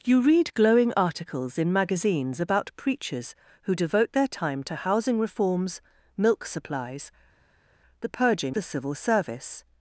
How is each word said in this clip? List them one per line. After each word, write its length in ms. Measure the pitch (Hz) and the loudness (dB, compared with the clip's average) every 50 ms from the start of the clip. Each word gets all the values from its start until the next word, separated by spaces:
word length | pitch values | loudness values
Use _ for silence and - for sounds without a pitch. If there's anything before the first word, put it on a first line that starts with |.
| _ | _
You 160 | 247 254 254 | 4 4 6
read 320 | 240 285 320 339 330 - _ | 6 6 6 6 4 2 _
glowing 380 | - 214 220 226 240 240 233 - | 4 4 6 6 6 4 4 2
articles 640 | - 185 175 147 - 170 - - 131 127 127 - - | 2 2 2 0 -6 -10 -8 -6 -6 -6 -4 -2 -2
in 120 | 160 170 | 0 2
magazines 680 | 185 196 196 185 196 175 - 214 185 147 131 131 127 165 | 2 0 0 0 -2 0 0 0 0 0 -2 -2 -2 -4
about 360 | 180 180 196 208 - - _ | -2 0 0 0 0 -4 _
preachers 600 | - - 277 254 - - - - 123 120 - - _ _ _ _ _ _ | -6 -4 -4 -4 -4 -6 -8 -8 -8 -8 -12 -18 _ _ _ _ _ _
who 120 | - 185 | -4 -2
devote 380 | 170 175 156 - 208 233 - - | 0 0 0 2 0 0 2 2
their 140 | 269 277 | 0 0
time 360 | 262 - - 175 151 135 135 135 | 0 -2 -4 -4 -4 -4 -6 -8
to 120 | - 170 | -8 -10
housing 440 | - - 185 196 226 220 262 240 220 | -6 -2 0 0 0 2 0 0 0
reforms, 600 | 220 202 _ - 202 185 185 180 185 185 - - _ _ _ _ _ _ _ | -2 -2 _ -2 0 0 0 0 -2 -4 -8 -12 _ _ _ _ _ _ _
milk 260 | - 196 226 220 _ - | 0 2 2 2 _ -4
supplies, 680 | - - 156 - - 147 131 123 120 131 143 - - _ _ _ _ _ _ _ _ _ _ _ _ _ _ _ _ _ _ | -10 -10 -12 -8 -6 -6 -6 -6 -8 -10 -14 -14 -18 _ _ _ _ _ _ _ _ _ _ _ _ _ _ _ _ _ _
the 60 | - - | -10 -10
purging 480 | - - 254 247 214 - - 131 | -2 2 2 2 2 2 -2 -4
the 100 | 135 208 | -4 -4
civil 320 | 175 - - 143 123 139 143 | -6 -4 -8 -6 -4 -6 -8
service. 720 | - - - 226 208 - - 113 131 - - - - _ _ _ _ | -4 0 2 2 2 0 -2 -8 -10 -12 -16 -18 -20 _ _ _ _